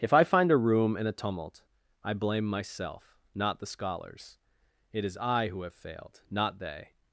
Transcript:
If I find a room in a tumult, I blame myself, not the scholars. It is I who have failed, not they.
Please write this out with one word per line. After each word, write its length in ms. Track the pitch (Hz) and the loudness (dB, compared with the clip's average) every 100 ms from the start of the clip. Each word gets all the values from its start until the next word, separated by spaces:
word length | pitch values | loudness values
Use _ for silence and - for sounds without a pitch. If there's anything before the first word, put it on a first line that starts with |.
If 120 | 113 | 6
I 100 | 147 | 6
find 260 | 160 185 180 | 8 6 6
a 80 | 143 | 6
room 400 | 113 113 110 101 | 6 4 4 2
in 80 | |
a 60 | 110 | -4
tumult, 500 | - 104 92 80 - _ _ _ _ | -4 -6 -6 -10 -14 _ _ _ _
I 120 | 101 | -6
blame 280 | 104 104 110 | -2 -2 0
myself, 760 | 107 101 - - 87 - _ _ _ | -2 -4 -6 -8 -8 -10 _ _ _
not 240 | 95 104 - | -4 -4 -4
the 80 | - | -10
scholars. 720 | - 98 85 - - - - _ _ _ _ _ | -8 -6 -6 -10 -16 -20 -20 _ _ _ _ _
It 140 | 110 | -4
is 100 | 101 | -4
I 340 | 92 120 120 107 | -4 -2 0 -2
who 120 | 92 | -4
have 140 | 87 | -10
failed, 460 | _ 85 80 - - _ | _ -14 -14 -16 -20 _
not 300 | 101 104 95 | -2 -2 -4
they. 300 | 87 76 - _ _ | -10 -10 -16 _ _